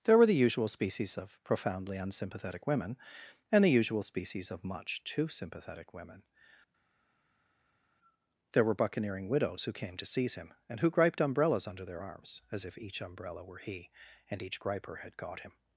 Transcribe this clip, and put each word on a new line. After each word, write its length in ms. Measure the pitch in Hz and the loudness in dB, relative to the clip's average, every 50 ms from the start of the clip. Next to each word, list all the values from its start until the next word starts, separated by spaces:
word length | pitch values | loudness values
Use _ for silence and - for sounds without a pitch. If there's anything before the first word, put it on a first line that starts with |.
| _ | _
There 120 | - 226 | 8 10
were 80 | 226 233 | 10 10
the 180 | 214 190 139 123 | 8 8 8 6
usual 240 | 117 - 131 110 | 6 6 4 0
species 480 | 107 - _ 110 95 - - 107 95 - | 0 0 _ 0 0 0 0 0 -2 -2
of 240 | - 90 92 - _ _ | -6 -8 -12 -18 _ _
profoundly 540 | - 117 - - - 92 95 95 98 95 | 0 0 0 0 -4 -4 -4 -6 -6 -6
unsympathetic 680 | 95 95 98 - - 104 98 - - - 92 90 87 - | -4 -4 -4 -2 -2 -4 -4 -6 -8 -8 -8 -8 -6 -2
women, 320 | - 147 123 85 92 123 _ - - - - - - - _ _ _ | 0 0 0 0 -4 -8 _ -14 -20 -18 -18 -18 -20 -20 _ _ _
and 120 | - 208 202 | 6 6 8
the 140 | 185 135 | 8 8
usual 240 | 120 110 - 113 107 | 6 6 4 0 -2
species 480 | 98 - - 95 90 - - 95 87 - | -2 -2 -6 -4 -4 -4 -4 -4 -6 -6
of 140 | 98 87 - | -8 -8 -6
much 400 | 92 95 90 - - - - _ | -6 -6 -6 -6 -8 -8 -6 _
too 240 | - - - 156 | -4 -2 -2 -2
sympathetic 680 | 160 - - - - - 90 - - 82 85 82 - - | -2 -2 -6 -6 -8 -12 -12 -12 -12 -12 -12 -14 -14 -14
women. 300 | 90 87 87 92 98 _ _ _ _ - - - - _ _ _ _ _ _ _ _ _ _ _ _ _ _ _ _ _ _ _ _ _ _ _ _ _ _ _ _ _ _ _ _ _ _ _ _ _ _ | -14 -14 -14 -16 -20 _ _ _ _ -20 -20 -20 -20 _ _ _ _ _ _ _ _ _ _ _ _ _ _ _ _ _ _ _ _ _ _ _ _ _ _ _ _ _ _ _ _ _ _ _ _ _ _
There 120 | - 131 113 | 2 4 4
were 120 | 113 104 | 4 2
buccaneering 520 | - 117 104 - 120 107 104 95 95 98 95 | 0 0 0 0 -4 -4 -2 -4 -6 -4 -2
widows 360 | 127 147 135 85 90 - - | 0 0 0 0 -2 -4 -4
who 80 | 120 | -4
came 240 | 104 - - 92 92 | -4 -8 -10 -10 -10
to 100 | 90 - | -8 -6
seize 300 | - - 135 127 120 - | -2 0 0 0 0 -2
him, 180 | 92 82 - - _ _ - | -4 -8 -16 -20 _ _ -12
and 120 | 120 104 | -4 0
who 100 | 165 165 | 0 2
griped 300 | 165 175 165 170 - - | 4 4 4 4 4 0
umbrellas 460 | 160 143 127 143 151 165 135 98 - | 0 0 2 2 2 2 2 0 0
under 180 | 107 95 95 95 | -4 -8 -10 -10
their 180 | 90 87 85 | -10 -10 -10
arms, 420 | 98 95 - - - - - - _ _ | -10 -10 -12 -12 -10 -10 -10 -10 _ _
as 140 | 113 101 - | -6 -6 -6
if 120 | 90 - - | -6 -8 -10
each 220 | 117 98 - - | -12 -10 -10 -10
umbrella 420 | 101 90 90 90 92 90 85 85 | -10 -10 -10 -10 -10 -8 -8 -10
were 160 | 87 95 90 87 | -12 -14 -16 -12
he, 320 | - 110 98 90 85 _ _ - - - - _ _ _ | -10 -10 -10 -10 -12 _ _ -20 -20 -20 -20 _ _ _
and 120 | 104 92 | -8 -8
each 180 | 92 92 - - | -6 -8 -10 -4
griper 400 | - 98 101 95 - - 85 - | -4 -4 -4 -4 -6 -10 -14 -12
had 160 | - 90 _ | -14 -16 _
got 240 | - 90 87 90 - | -10 -10 -10 -10 -12
him. 140 | - 101 _ _ _ _ _ | -14 -16 _ _ _ _ _